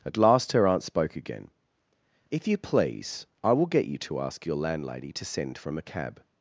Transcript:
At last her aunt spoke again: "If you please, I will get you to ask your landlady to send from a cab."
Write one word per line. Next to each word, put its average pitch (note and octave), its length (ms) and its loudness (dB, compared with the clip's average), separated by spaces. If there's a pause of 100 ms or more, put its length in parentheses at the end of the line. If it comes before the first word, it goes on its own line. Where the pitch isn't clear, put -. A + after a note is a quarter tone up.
At - 140 -6
last A2+ 360 6
her G#2+ 140 6
aunt F#2 160 2
spoke - 320 -2
again: A1 340 -10 (800)
"If D#3+ 180 -4
you G#3 100 2
please, C2 720 -2 (160)
I A2 100 4
will D3 140 4
get E3 180 2
you C#2+ 140 -6
to C#2 220 -6
ask C2+ 240 -8
your D#2+ 100 -2
landlady D2 580 -6
to - 140 -10
send C2+ 320 -6
from D2 200 -8
a E2 40 -6
cab." C#2+ 400 -10 (200)